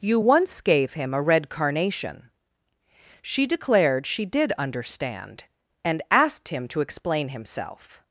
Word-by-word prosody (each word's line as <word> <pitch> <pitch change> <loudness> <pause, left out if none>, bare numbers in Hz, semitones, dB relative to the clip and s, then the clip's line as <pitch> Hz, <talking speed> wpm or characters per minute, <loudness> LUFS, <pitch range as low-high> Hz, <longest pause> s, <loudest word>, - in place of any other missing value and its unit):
"You 225 +3 +2
once 275 +11 +4
gave 135 -3 +3
him 135 -4 -6
a 140 - 0
red 160 -1 +3
carnation." 160 +5 -3 0.9
She 275 0 0
declared 185 - +2
she 215 - -2
did 295 +9 0
understand 130 -4 -5 0.4
and 160 -3 -2
asked 300 +3 +4
him 125 -7 -7
to 150 - -3
explain 150 -1 -3
himself. 115 -5 -8
160 Hz, 135 wpm, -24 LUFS, 140-230 Hz, 0.9 s, once